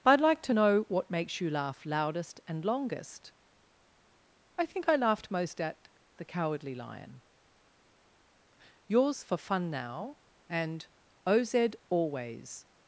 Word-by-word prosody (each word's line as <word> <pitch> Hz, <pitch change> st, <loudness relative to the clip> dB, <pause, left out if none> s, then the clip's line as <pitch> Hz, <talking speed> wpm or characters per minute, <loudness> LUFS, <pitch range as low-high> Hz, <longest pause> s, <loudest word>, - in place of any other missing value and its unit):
I'd 275 Hz, +2 st, +9 dB
like 315 Hz, 0 st, +6 dB
to 250 Hz, -, +2 dB
know 210 Hz, -1 st, +6 dB
what 185 Hz, -1 st, -1 dB
makes 170 Hz, +2 st, -2 dB
you 170 Hz, -3 st, -1 dB
laugh 140 Hz, -2 st, -3 dB
loudest 155 Hz, +2 st, -2 dB
and 160 Hz, 0 st, -6 dB
longest... 245 Hz, +3 st, -3 dB, 1.3 s
I -, -, +3 dB
think 340 Hz, 0 st, -6 dB
I 310 Hz, -, +8 dB
laughed 220 Hz, -4 st, +2 dB
most 180 Hz, -3 st, -3 dB
at 160 Hz, 0 st, -5 dB, 0.3 s
the 170 Hz, -, -11 dB
Cowardly 155 Hz, -5 st, -3 dB
Lion! 120 Hz, -, -13 dB, 1.7 s
Yours 260 Hz, +6 st, +4 dB
for 180 Hz, -, -1 dB
fun 180 Hz, -2 st, -2 dB
now, 155 Hz, -, -7 dB, 0.3 s
and 165 Hz, -1 st, -3 dB, 0.4 s
O 215 Hz, +6 st, +5 dB
Z 235 Hz, -1 st, +3 dB, 0.2 s
always! 140 Hz, -10 st, -3 dB
180 Hz, 130 wpm, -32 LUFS, 155-235 Hz, 1.7 s, I'd